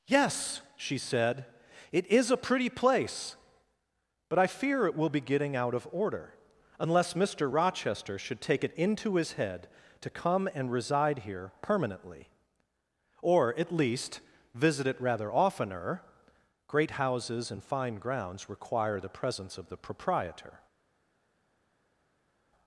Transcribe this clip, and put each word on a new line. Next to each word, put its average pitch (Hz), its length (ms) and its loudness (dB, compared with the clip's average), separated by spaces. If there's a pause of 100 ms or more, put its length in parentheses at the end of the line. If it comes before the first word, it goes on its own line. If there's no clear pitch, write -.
"Yes," - 540 2 (140)
she - 220 -4
said, 123 480 0 (460)
"it 180 160 0
is 240 240 6
a 247 60 6
pretty 254 320 0
place; - 680 0 (920)
but 160 100 4
I 185 80 6
fear 269 380 0
it 160 100 0
will 160 140 2
be 143 120 0
getting 139 340 0
out 123 180 0
of 123 180 -4
order, 160 440 -4 (440)
unless 170 360 2
Mister 165 340 2
Rochester 135 720 0
should - 220 -8
take - 240 0
it 127 120 -2
into 196 420 0
his 160 160 0
head 95 360 -4 (320)
to - 100 -8
come 190 440 0
and 131 160 -2
reside 143 500 0
here 95 400 -10
permanently; 92 680 -4 (920)
or, 165 380 4
at - 140 -2
least, 127 480 0 (340)
visit 135 320 2
it 131 140 0
rather 110 320 -2
oftener: 123 720 0 (680)
great 151 220 2
houses 123 600 -2
and 98 120 -8
fine 127 340 -4
grounds 101 520 -6
require 107 520 -2
the 95 80 -10
presence 98 500 -6
of 87 100 -14
the 92 80 -10
proprietor." - 840 -6 (2000)